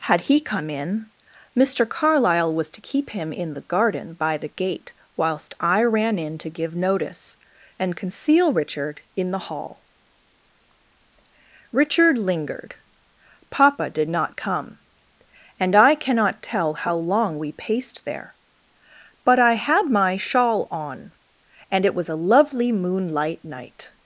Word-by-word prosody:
Had - - +3
he 285 +1 +4
come 195 - -5
in, 195 +10 -5 0.4
Mister 260 -1 +3
Carlyle 225 - +2
was 160 -1 -3
to 215 - -9
keep 280 +5 -3
him 160 -7 -6
in 165 -1 -6
the 140 - -12
garden 185 -3 -1
by 155 -1 -1
the 150 - -7
gate 185 +3 -6 0.2
whilst 160 -2 -2
I 180 +6 +3
ran 220 -2 +1
in 160 -1 -6
to 160 - -5
give 165 0 -6
notice 185 +2 -2 0.4
and 185 -1 -3
conceal 305 - +3
Richard 150 - -3
in 185 -1 -2
the 190 0 -5
hall. - - -10 1.9
Richard 295 +3 +4
lingered; 185 -8 -4 0.7
papa 280 0 +4
did 155 0 -2
not 170 +1 -2
come; - - -5 0.8
and 185 +1 +1
I 220 +8 +9
cannot 255 -9 0
tell 155 -3 -2
how 170 +2 -3
long 185 +1 -1
we 150 -1 -6
paced 225 +10 -4
there; - - -9 0.9
but 250 0 +6
I 240 -1 +6
had 300 - +2
my 195 - +2
shawl 235 +1 +1
on, 150 -5 -8 0.6
and 190 +1 +1
it 195 - +3
was 175 -2 -4
a 160 - -3
lovely 240 - +4
moonlight 180 -6 -2
night." 130 -6 -13
190 Hz, 140 wpm, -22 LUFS, 160-240 Hz, 1.9 s, I